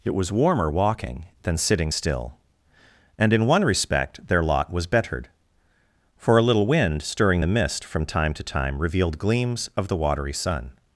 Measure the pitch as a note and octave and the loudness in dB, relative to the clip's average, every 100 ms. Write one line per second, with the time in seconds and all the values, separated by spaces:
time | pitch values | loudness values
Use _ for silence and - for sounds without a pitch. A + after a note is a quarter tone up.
0 | A2 F#2 F2+ G#2 D#3+ D3+ D#2 D#2+ G2+ A2+ | -2 -2 -2 2 2 2 0 2 0 0
1 | - B1+ D#2+ _ - E2+ - F#2+ D#2 - | -8 -10 -14 _ -4 -2 0 0 0 -2
2 | - B1+ A#1+ - _ _ _ _ _ _ | -2 -4 -6 -14 _ _ _ _ _ _
3 | _ - A2 A2 A2+ F3+ F3 F#2 - C#2 | _ -2 2 4 4 4 2 0 0 -2
4 | C2+ - - F2+ D#2+ C#2+ D2 F2 E2+ A#2 | -2 -10 0 2 2 0 0 -4 0 -2
5 | - C2 - _ _ _ _ _ _ _ | -2 -10 -10 _ _ _ _ _ _ _
6 | _ _ - A2+ A#2 A2 G#2 D#3+ F#2 D2+ | _ _ 4 4 6 2 2 2 2 0
7 | - - G#2 F2 D#2+ A2+ D2 - - D#2+ | -6 0 2 4 2 0 0 -4 -6 -4
8 | D2+ E2 D#2 D2 - - C2+ C2+ E2+ F#2 | -2 -2 -2 -4 -6 -4 -4 -2 -2 0
9 | F2 D2+ G2 A#2+ B2 A#2 - - F#2 F2+ | 0 0 -2 0 -2 -4 -6 -6 -4 -2
10 | D2+ C#2+ C#2+ C#2 F#2+ D2+ B1 - _ | 0 -2 -4 -4 -4 -4 -6 -16 _